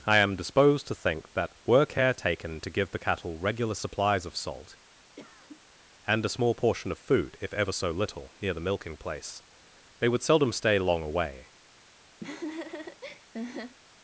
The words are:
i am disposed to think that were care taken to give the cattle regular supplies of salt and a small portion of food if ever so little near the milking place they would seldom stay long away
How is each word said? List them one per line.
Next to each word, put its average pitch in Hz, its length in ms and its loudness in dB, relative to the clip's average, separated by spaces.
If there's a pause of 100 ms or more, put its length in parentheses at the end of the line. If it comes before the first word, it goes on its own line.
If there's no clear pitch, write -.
i 107 100 6
am 101 180 4
disposed 143 520 4
to 113 80 -4
think 80 380 -4
that 87 180 -2 (120)
were 131 220 6
care 131 280 0
taken 87 480 -4
to 95 100 -8
give 98 180 0
the - 100 -6
cattle 90 380 -2
regular 110 380 -2
supplies 101 500 0
of 80 100 -10
salt 69 400 -10 (1300)
and 107 180 2
a 101 60 0
small 120 240 0
portion 104 360 0
of 80 80 -4
food 98 440 0
if 98 100 -8
ever 101 200 -2
so 90 180 -2
little 82 500 -4
near 95 140 -2
the 85 60 -6
milking 87 360 -4
place - 460 -10 (560)
they 120 100 2
would 120 140 2
seldom 147 300 4
stay 104 260 2
long 90 240 2
away 76 460 -4 (2500)